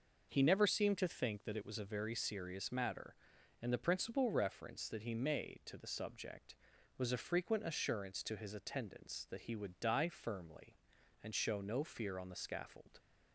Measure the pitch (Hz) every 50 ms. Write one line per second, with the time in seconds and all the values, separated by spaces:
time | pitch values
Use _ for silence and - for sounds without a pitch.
0 | _ _ _ _ _ _ - 143 135 147 185 202 208 - - - 208 202 202 -
1 | 190 170 - - - 113 107 101 - - 104 107 98 98 104 110 104 101 107 104
2 | 107 110 117 - - - 110 98 90 90 92 95 - - 127 127 127 110 95 -
3 | - - - - - - - - - - _ _ - 123 123 120 - 170 180 180
4 | - - 226 277 262 226 175 127 101 98 - - - - - - - - - 107
5 | 107 120 113 113 123 151 151 117 87 87 - - _ - - 120 - - - -
6 | 92 - - - - - - - _ - - _ - - - - - _ _ -
7 | 131 117 123 117 - - 170 180 175 - 226 208 - 170 156 - - - 120 104
8 | 98 95 98 - - - 113 101 110 101 104 101 _ - - 139 117 98 - -
9 | - - - - - _ - 95 - - 117 104 104 95 90 _ - 113 113 131
10 | 160 175 - - - 120 104 95 85 80 78 - - - - _ _ _ - -
11 | - - _ _ - 113 107 - - 113 107 101 98 98 110 131 160 - - -
12 | 110 98 95 92 92 92 90 - - - 92 95 - - - - - - - -
13 | _ _ _ _ _ _